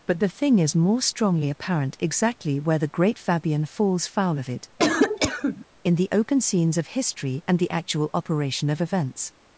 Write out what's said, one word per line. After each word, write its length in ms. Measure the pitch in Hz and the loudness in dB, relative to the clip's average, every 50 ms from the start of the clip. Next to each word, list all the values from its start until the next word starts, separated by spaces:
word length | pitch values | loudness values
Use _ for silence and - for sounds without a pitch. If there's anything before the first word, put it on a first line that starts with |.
| _ | _
But 160 | - 180 165 | -2 0 0
the 100 | 208 185 | 0 -2
thing 300 | - - 285 285 254 196 | 0 0 2 4 6 6
is 140 | 160 147 - | 4 4 4
more 280 | 165 165 185 220 254 | 4 4 4 2 2
strongly 480 | - - - - 226 196 175 160 151 139 | 0 -4 -2 0 0 2 2 2 0 0
apparent 480 | 151 _ - - 180 156 135 135 - - | -2 _ -4 -2 0 0 0 -2 -4 -4
exactly 600 | - 160 - - 220 233 240 _ - 156 139 139 | -4 -2 0 0 0 0 -2 _ -4 -2 -2 0
where 180 | 147 165 160 156 | 0 0 0 2
the 80 | 160 | 0
great 320 | 151 - - 170 208 240 - | -2 0 2 2 2 0 -2
Fabian 460 | - - 175 165 - 165 151 147 156 | -2 0 0 0 0 0 -2 0 -2
falls 420 | - - - 214 196 185 175 - | -4 -2 0 0 0 0 -2 -4
foul 320 | - - 208 196 180 156 139 | -4 -2 -2 0 0 -2 -2
of 100 | 127 - | -4 -6
it, 200 | 123 - - - - - - 311 320 320 - 403 427 - 311 277 - - - 262 190 - - _ _ - _ | -8 -8 -10 -16 -2 0 0 0 4 2 2 2 2 -2 -2 -4 -2 -4 -4 -4 -4 -6 -14 _ _ -4 _
in 120 | 180 175 | 0 2
the 140 | 160 185 - | 2 2 2
open 280 | - 202 226 - 277 269 | 2 0 2 2 0 0
scenes 380 | - - - 175 165 165 156 | 0 2 2 2 2 2 2
of 100 | 170 151 | 0 -4
history 560 | - - 262 262 - - - - 135 127 143 - | -4 -6 -4 -4 -4 -6 -4 -6 -4 -4 -4 0
and 120 | - 180 170 | 0 0 0
the 100 | 180 - | 0 -2
actual 380 | 170 170 160 - - 151 151 151 - | -2 -6 -4 -4 -2 -2 -2 0 -2
operation 560 | 175 - - 160 147 147 135 127 - 143 143 | -4 -2 -2 -2 -2 -2 -2 -2 -2 -2 -2
of 120 | 151 147 | 0 -2
events. 520 | 175 160 - 185 147 127 - - - - _ _ _ _ _ | -2 -2 0 -2 -2 -2 -6 -8 -12 -12 _ _ _ _ _